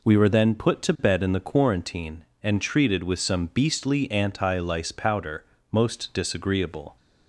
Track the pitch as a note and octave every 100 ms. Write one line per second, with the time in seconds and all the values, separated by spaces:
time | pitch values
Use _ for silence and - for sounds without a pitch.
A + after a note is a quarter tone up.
0 | - G#2 G#2 A2 A2 A2 E3+ - - D#3+
1 | G#2+ F#2 F#2+ F#2 - C#3+ C3+ F#2 - F2+
2 | D#2+ D#2+ _ _ G#2+ G2+ - D3+ C3+ F#2
3 | E2+ F2+ - F#2 E2+ - D3+ - C3 C#3+
4 | C3+ G#2 G2+ - F#2+ F#2 E2+ E2 E2 -
5 | A2 G#2 D#2+ D2+ _ _ _ G#2+ A#2 -
6 | - - E2+ E2+ F#2+ G2 E2 D2+ D2 _
7 | _ _